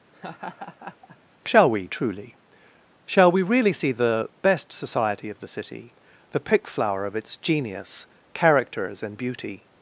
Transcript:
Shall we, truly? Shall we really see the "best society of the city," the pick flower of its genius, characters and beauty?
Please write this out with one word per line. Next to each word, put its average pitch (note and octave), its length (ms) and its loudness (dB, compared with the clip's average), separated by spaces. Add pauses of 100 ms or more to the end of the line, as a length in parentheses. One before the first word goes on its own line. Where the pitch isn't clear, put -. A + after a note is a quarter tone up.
(1500)
Shall F#3+ 240 6
we, G2 180 -2
truly? A2 480 -6 (720)
Shall F3+ 260 8
we F#3+ 100 2
really G#3+ 320 2
see C#3 180 -2
the A2+ 380 0 (120)
"best F#3+ 300 2
society A2 580 -4
of G#2 100 -12
the - 80 -12
city," A2+ 480 -12 (380)
the D3 80 -2
pick - 280 0
flower G2+ 380 -2
of G2+ 100 -8
its - 200 -8
genius, A2+ 680 -6 (280)
characters A#2+ 680 2
and G#2 160 -10
beauty? A#2+ 480 -8 (180)